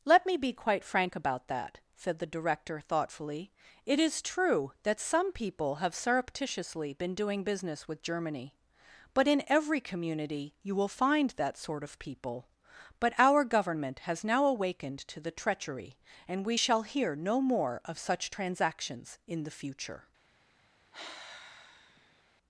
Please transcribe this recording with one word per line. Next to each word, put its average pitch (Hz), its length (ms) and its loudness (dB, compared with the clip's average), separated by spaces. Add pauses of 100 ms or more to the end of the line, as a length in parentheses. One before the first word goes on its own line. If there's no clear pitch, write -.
"Let 349 220 8
me 370 100 2
be 262 160 0
quite - 320 0
frank 185 320 0
about 139 320 -2
that," 123 320 -6 (160)
said 170 220 -4
the 165 160 -8
director 160 460 -2
thoughtfully. 151 720 -4 (340)
"It 277 140 2
is 320 240 0
true 233 580 0
that 214 180 0
some 359 320 2
people 160 440 -2
have 170 180 -2
surreptitiously 240 1000 -2
been 180 180 -2
doing 202 300 -2
business 185 440 -4
with 156 140 -6
Germany. 156 560 -4 (560)
But 262 140 6
in 285 180 6
every 302 340 4
community 156 840 -4
you 196 100 -2
will 196 140 2
find 277 440 2
that 139 240 0
sort 151 280 -6
of - 160 -12
people. 127 480 -8 (520)
But 233 200 2
our 277 240 8
Government 175 560 0 (100)
has 170 140 -2
now 240 220 2
awakened 185 520 0 (100)
to - 120 -14
the 156 120 -6
treachery, 135 680 -4 (280)
and 190 200 -4
we 233 100 0
shall 226 280 2
hear 208 340 0
no 202 240 0
more 190 420 2
of - 160 -8
such - 320 -2
transactions 175 960 -4
in 165 200 -4
the 151 120 -12
future." - 500 -10 (2500)